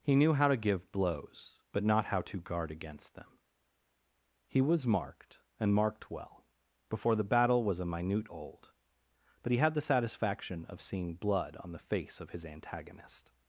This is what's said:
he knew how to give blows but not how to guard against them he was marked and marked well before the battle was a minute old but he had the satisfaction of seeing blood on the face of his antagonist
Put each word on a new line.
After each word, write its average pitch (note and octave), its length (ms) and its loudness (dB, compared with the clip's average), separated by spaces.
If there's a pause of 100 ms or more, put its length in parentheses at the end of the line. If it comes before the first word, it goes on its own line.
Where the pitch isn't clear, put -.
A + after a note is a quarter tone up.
he C#3 120 4
knew D3+ 180 6
how C#3+ 140 4
to C#3 100 4
give G2+ 340 0
blows - 680 -2 (120)
but G2+ 120 -2
not G#2+ 220 4
how F#2+ 160 0
to F2 200 -8
guard E2+ 300 -4
against D#2+ 420 -12
them - 240 -18 (1080)
he - 120 2
was C#3 280 2
marked F2 520 -2 (200)
and G#2 160 4
marked G#2+ 340 0
well - 380 -10 (420)
before A2+ 260 0
the G#2+ 80 0
battle A#2+ 400 4
was F#2+ 160 0
a F2+ 60 -2
minute F2+ 440 0
old - 420 -12 (680)
but B2 100 0
he A#2+ 60 4
had D#3 160 2
the D3+ 80 0
satisfaction G#2+ 880 -2
of F#2 100 -12
seeing F2 360 -6
blood F#2+ 440 -2
on F2 140 -10
the - 120 -14
face - 360 -4
of - 80 -12
his E2 160 -8
antagonist - 840 -14 (160)